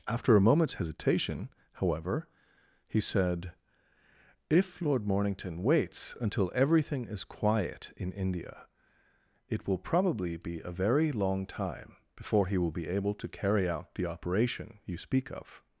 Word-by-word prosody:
After 115 +1 +4
a 105 - +8
moment's 145 +10 +5
hesitation, 80 -5 -1 0.2
however, - - -1 0.6
he 110 - +1
said: 90 -4 +1 1.0
"If 180 +3 +3
Lord 140 -9 +1
Mornington 95 -3 -1
waits 155 +8 +2
until 105 -5 0
everything 140 -1 +3
is 105 -3 -5
quiet 105 -3 -1
in 90 - -5
India, 95 -3 -5 0.8
it - - -4
will 95 -2 +2
probably 100 - 0
be 85 0 -7
a 90 - -8
very 120 - +2
long 95 -5 0
time - - -7 0.2
before 100 -3 +1
he 95 0 0
will 85 -2 +1
be 80 0 -6
able 100 +2 0
to - - -8
carry 100 -2 +1
out 85 -3 -5
the 90 - -1
operation 100 +6 -2
you 90 - -6
speak 130 +8 -1
of." - - -12
100 Hz, 145 wpm, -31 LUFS, 90-120 Hz, 1.0 s, a